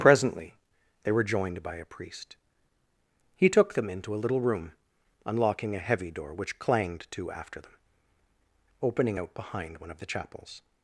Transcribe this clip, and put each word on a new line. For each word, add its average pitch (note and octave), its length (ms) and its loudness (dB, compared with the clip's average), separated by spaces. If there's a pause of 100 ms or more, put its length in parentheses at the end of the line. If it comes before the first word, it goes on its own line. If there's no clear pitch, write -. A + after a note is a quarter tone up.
Presently A#2 540 6 (480)
they G#2 80 0
were A2+ 120 2
joined F#2+ 380 -2
by E2+ 140 -8
a E2 100 -12
priest. - 500 -16 (1000)
He F#3 140 6
took G3+ 260 4
them A2+ 120 -2
into F#2+ 280 -6
a G#2+ 60 -4
little B2 200 0
room, G2 300 -2 (560)
unlocking G#2+ 480 0
a F#2 100 -8
heavy F#2 240 0
door D#2 240 -10
which F#2 240 -6
clanged F#2+ 540 0
to F2 180 -8
after E2+ 320 -10
them, - 120 -20 (1080)
opening A#2 380 2
out F2 160 -6
behind E2+ 460 -8
one E2 120 -12
of D#2 80 -14
the - 60 -12
chapels. - 560 -10 (220)